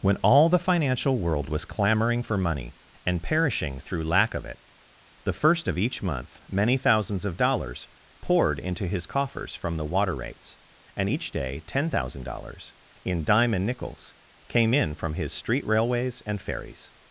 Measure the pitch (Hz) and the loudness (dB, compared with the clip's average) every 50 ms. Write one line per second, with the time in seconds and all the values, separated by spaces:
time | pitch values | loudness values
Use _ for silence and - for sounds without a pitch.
0 | - 95 98 - - 104 120 143 160 165 175 170 - 190 180 170 151 131 127 - | 4 4 2 4 4 6 6 6 6 6 4 2 2 2 2 2 2 2 0 0
1 | - 139 131 117 87 85 80 73 69 65 76 78 - - - - 101 104 110 107 | 2 0 2 2 2 2 2 0 0 0 -2 -2 -2 -4 -2 0 2 4 4 4
2 | 110 117 117 120 117 - 110 98 92 85 78 69 58 58 - - - - - - | 2 2 0 -2 -2 0 0 0 2 0 0 -2 -4 -8 -12 -16 -20 -20 -20 -6
3 | - 90 90 85 - - 156 160 165 143 - - - 71 67 67 - - - 85 | -2 -2 -2 0 0 0 0 2 2 0 0 -2 -4 -4 -4 -8 -8 -6 -4 -2
4 | 80 80 82 95 107 113 - 73 60 57 - - - - - - - - - - | 0 2 2 2 2 2 -2 -6 -6 -8 -12 -14 -18 -20 -20 -20 -20 -20 -20 -20
5 | - - - - - 98 90 - - 156 170 165 - 95 78 85 101 107 - - | -20 -20 -20 -4 -4 -4 -2 2 4 2 2 2 0 -2 0 0 0 0 -2 -2
6 | - 92 73 62 62 - - - - - 95 95 104 120 131 131 - 135 113 110 | -2 -2 -2 -2 -6 -10 -16 -20 -12 -4 0 2 2 2 2 2 2 2 2 2
7 | 101 - 101 90 82 101 87 95 127 131 135 101 71 60 62 - - - - - | 2 0 -2 -2 -2 -4 0 0 0 2 2 0 -2 -6 -8 -10 -14 -16 -20 -20
8 | - - - - - - 175 180 113 80 73 73 90 92 87 - 104 87 101 90 | -20 -20 -18 -10 -2 2 2 4 4 2 2 0 -2 -4 -2 -2 -2 -2 -2 -2
9 | - - - 135 139 127 - - 53 - - - - 85 82 80 78 76 82 95 | -4 -2 -2 -2 -2 -2 -4 -10 -10 -8 -10 -6 -4 -4 -2 -2 -2 0 0 0
10 | 101 95 78 64 58 57 57 - - - - - - - - - - - - - | 2 2 0 -4 -6 -8 -10 -12 -14 -14 -14 -16 -20 -20 -20 -20 -20 -12 -4 -2
11 | 98 101 117 165 - - - 80 67 65 67 76 - - - 131 151 165 139 82 | -2 0 0 -2 -4 -4 -4 -4 -4 -2 -4 -8 -10 -4 -2 -2 -2 0 0 -2
12 | 65 65 - 69 62 62 55 52 52 55 - - - - - - - - - - | -2 -2 -6 -8 -8 -8 -8 -8 -8 -12 -12 -14 -16 -18 -20 -20 -20 -20 -20 -8
13 | - 95 90 85 78 - 104 113 120 120 110 92 95 110 127 - - 55 - - | -4 -2 0 0 2 4 4 4 4 4 2 2 0 0 -2 -4 -6 -8 -8 -10
14 | - - - - - - - - - - - 120 113 110 120 147 113 76 76 - | -16 -18 -18 -20 -20 -20 -20 -20 -20 0 2 2 4 4 4 2 2 0 -2 -2
15 | - 80 76 92 80 69 - - - - 117 135 - - 110 110 113 120 123 120 | -2 -2 -2 -2 -2 -4 -4 -6 -2 -2 -2 -2 0 2 2 2 2 2 0 0
16 | 127 127 120 - - 214 208 101 - - 65 55 55 55 55 - - - - - | -2 -2 -4 -6 -4 -4 -4 -4 -4 -6 -6 -6 -8 -10 -12 -14 -14 -16 -16 -20
17 | - - | -20 -20